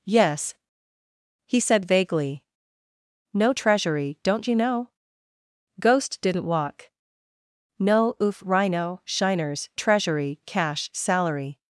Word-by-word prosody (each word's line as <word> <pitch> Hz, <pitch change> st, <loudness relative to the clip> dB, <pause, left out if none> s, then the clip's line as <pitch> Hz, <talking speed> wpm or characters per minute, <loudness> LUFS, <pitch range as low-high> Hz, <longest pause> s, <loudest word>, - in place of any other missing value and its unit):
"Yes?" 195 Hz, -8 st, +3 dB, 0.9 s
he 250 Hz, -, +2 dB
said 220 Hz, -4 st, +3 dB
vaguely. 165 Hz, -7 st, +1 dB, 0.9 s
"No 220 Hz, +5 st, +3 dB
treasury, 165 Hz, -, +1 dB
don't 210 Hz, +4 st, 0 dB
you 240 Hz, -, +2 dB
know? 240 Hz, +1 st, 0 dB, 0.9 s
Ghost 250 Hz, +4 st, +3 dB
didn't 185 Hz, -2 st, -1 dB
walk. 165 Hz, -, -3 dB, 0.9 s
No 220 Hz, +4 st, +3 dB
oof, 205 Hz, -2 st, 0 dB
rhino, 180 Hz, -2 st, 0 dB
shiners, 165 Hz, -7 st, -1 dB
treasury, 160 Hz, -9 st, +1 dB
cash, 160 Hz, -6 st, -3 dB
salary!" 150 Hz, -7 st, -1 dB
190 Hz, 95 wpm, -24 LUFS, 155-215 Hz, 0.9 s, Yes